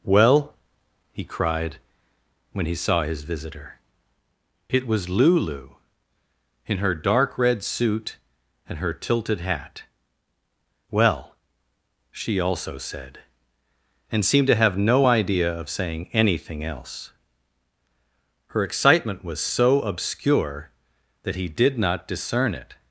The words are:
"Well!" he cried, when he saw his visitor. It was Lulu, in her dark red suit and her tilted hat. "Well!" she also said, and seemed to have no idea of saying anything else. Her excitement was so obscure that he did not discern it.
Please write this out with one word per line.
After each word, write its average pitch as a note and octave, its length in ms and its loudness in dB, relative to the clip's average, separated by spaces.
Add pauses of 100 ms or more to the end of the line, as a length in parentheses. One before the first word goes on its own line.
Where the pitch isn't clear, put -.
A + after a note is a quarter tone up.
"Well!" A#2+ 540 4 (540)
he G2 120 -8
cried, E2 560 -4 (720)
when F#2+ 120 -4
he E2+ 100 -4
saw E2+ 280 0
his D#2 200 -6
visitor. D#2 560 -12 (880)
It B2+ 200 0
was G#2 220 -2
Lulu, F#2 680 2 (920)
in G2+ 140 -2
her F#2+ 160 0
dark A2 420 0
red B2 260 2
suit - 540 -2 (500)
and D2+ 120 -8
her E2+ 140 -2
tilted A2 480 -2
hat. E2+ 420 -6 (1040)
"Well!" G#2 460 2 (760)
she - 300 -2
also F2 400 -2
said, C2+ 400 -12 (920)
and G#2+ 140 0
seemed C#3+ 220 4
to B2+ 80 6
have G#2+ 220 2
no B2 300 4
idea G2 460 2
of E2 180 -8
saying E2 440 -6
anything F2 500 0
else. - 480 -10 (1400)
Her G#2 160 0
excitement A2+ 600 0
was E2 180 -6
so C3 400 2
obscure F2 920 -2 (520)
that F#2+ 120 -4
he F#2 140 -4
did B2 300 2
not F#2 280 0
discern A#2 460 -2
it. - 240 -12 (140)